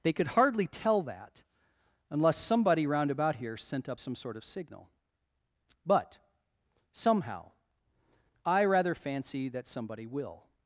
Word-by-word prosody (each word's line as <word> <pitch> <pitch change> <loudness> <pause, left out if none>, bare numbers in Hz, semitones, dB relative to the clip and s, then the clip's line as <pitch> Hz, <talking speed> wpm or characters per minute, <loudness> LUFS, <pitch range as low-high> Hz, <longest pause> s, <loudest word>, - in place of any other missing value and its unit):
They 165 - +3
could - - 0
hardly 230 -6 +4
tell 220 +3 +1
that - - -14 0.7
unless 155 +1 +3
somebody 175 -8 +3
round 145 0 +1
about 150 +2 0
here 115 -2 -8
sent 125 +5 -6
up 125 - -8
some 125 - -8
sort 120 -3 -9
of 110 - -13
signal. 180 -6 -11 1.0
But, - - +2 0.7
somehow, 200 - 0 0.9
I 190 +4 +4
rather 185 -3 +3
fancy 135 -2 -5
that 125 0 -9
somebody 110 -3 -8
will." 140 +2 -9
150 Hz, 135 wpm, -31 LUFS, 125-185 Hz, 1.0 s, hardly